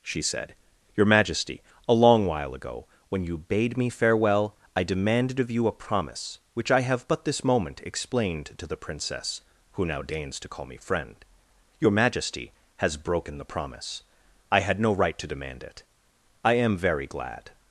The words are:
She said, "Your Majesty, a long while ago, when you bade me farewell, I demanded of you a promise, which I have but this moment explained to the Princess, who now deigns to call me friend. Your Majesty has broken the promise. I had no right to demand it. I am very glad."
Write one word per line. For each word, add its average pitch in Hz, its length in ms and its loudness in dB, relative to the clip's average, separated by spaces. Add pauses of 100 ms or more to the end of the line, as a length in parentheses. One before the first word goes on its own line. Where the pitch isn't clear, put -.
She - 200 -6
said, - 320 -6 (400)
"Your 104 100 6
Majesty, 104 560 4 (260)
a 123 60 6
long 117 320 8
while 73 300 -4
ago, 62 320 -12 (220)
when 95 140 0
you 85 140 -4
bade 113 400 -2
me 123 140 0
farewell, 107 680 2 (180)
I 95 80 2
demanded 113 560 2
of 120 120 -2
you 117 160 2
a 104 40 2
promise, - 680 -6 (160)
which 117 160 -2
I 131 100 6
have 127 260 -2
but 160 160 0
this 147 200 -4
moment 117 380 0
explained 87 760 -4
to - 80 -12
the 80 120 -8
Princess, - 640 -8 (320)
who 95 120 -2
now 73 160 -4
deigns 73 380 -8
to - 80 -12
call - 180 -10
me 64 120 -14
friend. 69 460 -6 (560)
Your 110 120 4
Majesty 101 600 0 (260)
has 82 200 0
broken 76 400 -4
the 69 80 -10
promise. - 580 -8 (480)
I 98 100 6
had 95 180 0
no 110 120 4
right 90 280 2
to - 80 -10
demand 67 340 -10
it. - 220 -18 (600)
I 117 100 4
am 117 240 2
very 82 280 0
glad." 64 460 -12 (180)